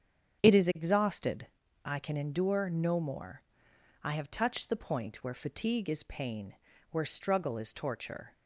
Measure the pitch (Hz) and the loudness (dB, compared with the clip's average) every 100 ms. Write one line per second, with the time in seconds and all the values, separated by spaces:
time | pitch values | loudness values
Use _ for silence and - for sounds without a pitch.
0 | _ _ _ _ 220 202 175 165 165 202 | _ _ _ _ 8 8 6 0 2 2
1 | 208 - 123 113 120 _ _ _ - 143 | 4 2 0 -4 -12 _ _ _ -8 -6
2 | - 147 147 143 185 196 196 165 170 175 | -4 -4 -2 0 0 0 0 0 2 0
3 | 151 127 92 - _ _ _ _ _ _ | -2 -6 -10 -16 _ _ _ _ _ _
4 | - 151 143 - 240 - - 233 - 139 | -6 -6 -6 -2 0 0 -2 -4 0 -2
5 | 107 - 127 123 127 - 220 240 185 156 | -2 -8 -8 -6 -4 -2 0 -2 -2 -4
6 | - - 131 110 95 - _ - _ 160 | -4 -6 -6 -6 -10 -16 _ -20 _ -4
7 | 151 - - 190 160 113 113 - 143 117 | 0 -2 2 0 0 -2 -4 -4 -4 -4
8 | - - - _ | -8 -10 -14 _